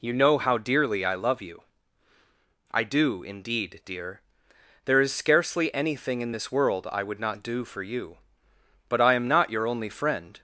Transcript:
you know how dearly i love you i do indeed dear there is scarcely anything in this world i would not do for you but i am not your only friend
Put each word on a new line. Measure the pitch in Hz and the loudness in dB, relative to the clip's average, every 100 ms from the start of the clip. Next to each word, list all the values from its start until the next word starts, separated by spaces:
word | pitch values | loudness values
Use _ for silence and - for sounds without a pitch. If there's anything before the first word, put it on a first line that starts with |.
you | 117 | -4
know | 123 139 147 | 4 4 4
how | 127 120 | 2 0
dearly | 110 139 135 101 | 2 2 2 0
i | 92 | 0
love | 92 113 131 | 0 0 -2
you | 90 85 _ _ _ _ _ _ _ _ _ _ _ | -6 -14 _ _ _ _ _ _ _ _ _ _ _
i | 113 | -4
do | 110 143 151 95 | 0 2 2 0
indeed | 85 101 98 117 90 - | -8 -12 -6 -4 -4 -10
dear | - 90 87 98 _ _ _ _ _ _ | -10 -8 -8 -12 _ _ _ _ _ _
there | - 135 | 2 2
is | 135 | 4
scarcely | - - 156 170 175 160 | 0 4 4 4 -2 -2
anything | 135 156 143 - 123 | 0 -2 -2 -4 -4
in | 120 | -4
this | 113 - | -6 -2
world | 143 131 95 - | 2 2 0 -4
i | 101 | -4
would | 101 101 | -4 -4
not | 110 98 | -4 -4
do | 117 123 117 | -6 -6 -6
for | 98 | -10
you | 95 120 87 87 _ _ _ _ _ _ _ | -8 -8 -8 -16 _ _ _ _ _ _ _
but | 120 | 4
i | 120 | 6
am | 123 120 | 4 2
not | 156 - | 2 2
your | 110 113 | -2 -2
only | 120 107 | -4 -6
friend | - 151 107 85 - | -4 -4 -4 -8 -20